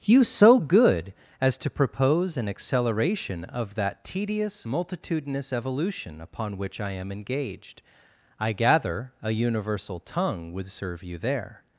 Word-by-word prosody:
You 250 +5 +8
so 230 +1 +9
good 150 - +4 0.3
as 130 -1 +3
to - - -3
propose 150 +5 +1
an 115 -4 -2
acceleration 115 - -1
of 110 -1 -6
that 100 -3 -3
tedious 210 - -4
multitudinous 145 -2 -4
evolution 130 - -3
upon 100 +5 -7
which 95 0 -6
I 100 -1 -3
am 95 0 -7
engaged. 105 +3 -6 0.6
I 110 +1 0
gather, 120 +2 +2
a 110 - -2
universal 105 -5 -2
tongue 95 - -3
would 95 0 -7
serve 95 -3 -6
you 90 -1 -9
there. - - -4
120 Hz, 135 wpm, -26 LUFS, 100-160 Hz, 0.6 s, so